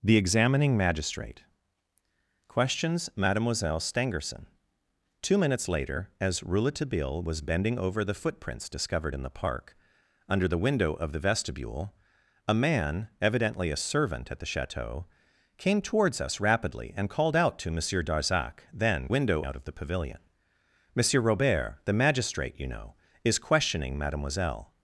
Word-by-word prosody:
The 110 +2 +8
Examining 120 +7 +5
Magistrate 85 -7 -1 1.0
Questions 165 +8 +1
Mademoiselle 100 -4 +1
Stangerson 120 +7 -2 0.8
Two 195 - +4
minutes 140 - +2
later, 90 +3 -3
as 95 -2 0
Rouletabille 90 - -1
was 80 -2 -4
bending 95 +11 0
over 95 +2 -1
the 105 0 -3
footprints - - -6
discovered 80 -3 -3
in 70 -2 -7
the 65 - -8
park, - - -5 0.5
under 95 -1 +3
the 85 -2 -1
window 125 - +2
of 80 -1 -5
the - - -5
vestibule, 100 0 -2 0.5
a 105 - +4
man, 110 - +1
evidently 105 -6 +2
a 70 - -4
servant - - -1
at - - -8
the - - -11
chateau, 85 +6 -5 0.5
came 200 +2 +2
towards 210 -1 +2
us - - -2
rapidly 110 +2 +1
and 100 0 -3
called 155 +1 +1
out 170 +1 +4
to 85 - -5
Monsieur 85 +3 -1
Darzac 75 -3 -1
then 100 - +1
window 130 - +2
out 70 - -7
of - - -14
the - - -10
pavilion: - - -5 0.8
"Monsieur 120 +3 +5
Robert, 115 +3 +2
the 100 - +1
magistrate, 130 - +2
you 65 - -5
know, 60 - -11 0.3
is 115 -2 +4
questioning 80 - +2
Mademoiselle." 75 -1 -4
105 Hz, 145 wpm, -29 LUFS, 80-125 Hz, 1.0 s, The